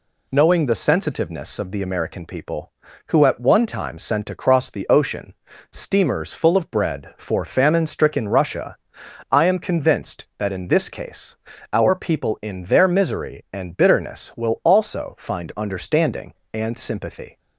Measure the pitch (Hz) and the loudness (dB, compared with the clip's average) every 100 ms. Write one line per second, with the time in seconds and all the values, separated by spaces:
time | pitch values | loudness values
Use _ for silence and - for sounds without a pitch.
0 | _ _ _ 135 160 175 139 113 - 175 | _ _ _ 2 4 4 2 2 2 2
1 | 160 - 87 80 71 - 95 101 92 92 | 0 -4 -6 -6 -8 -6 -6 -4 -2 -2
2 | 82 98 85 90 - 78 - _ - - | -4 -8 -10 -10 -6 -8 -8 _ -20 -20
3 | _ 160 143 - 120 190 233 110 73 76 | _ 4 4 4 2 2 2 -4 -8 -8
4 | - 107 104 92 - 131 - 101 - 139 | -4 -4 -4 -2 2 2 2 -8 2 2
5 | 143 - - - _ - _ - - 202 | 2 -6 -12 -20 _ -20 _ -10 -2 2
6 | 160 87 80 - 160 185 - 110 87 71 | 2 0 -6 0 2 2 0 -2 -2 -4
7 | - - - 107 90 - 139 170 160 - | -10 -20 -4 -2 -2 0 2 2 -2 2
8 | 151 143 104 123 151 78 - - _ - | 2 2 2 2 2 -4 -8 -14 _ -20
9 | - - - 139 170 185 180 170 147 110 | -20 -20 0 2 2 0 -2 0 2 0
10 | - - - _ 101 92 90 175 - - | -2 -14 -16 _ -4 -2 0 2 0 -6
11 | - - - - - - - 113 113 185 | -10 -10 -14 -16 -20 -20 -2 2 2 2
12 | - 151 117 104 107 92 90 131 185 180 | -2 -2 -2 -4 -6 -8 2 4 4 2
13 | 165 98 71 65 _ 98 90 87 190 131 | 0 -2 -6 -10 _ -8 -8 2 4 4
14 | 82 - - - 113 117 160 202 208 98 | 0 -10 -12 -4 -2 0 4 4 2 -6
15 | - - - 95 85 - 107 92 - 151 | -8 -10 -6 -6 -6 -6 -6 -6 0 2
16 | 156 67 - _ _ 110 110 117 - 104 | 2 -2 -12 _ _ -6 -4 -6 -6 -6
17 | 87 - 64 _ _ | -8 -10 -16 _ _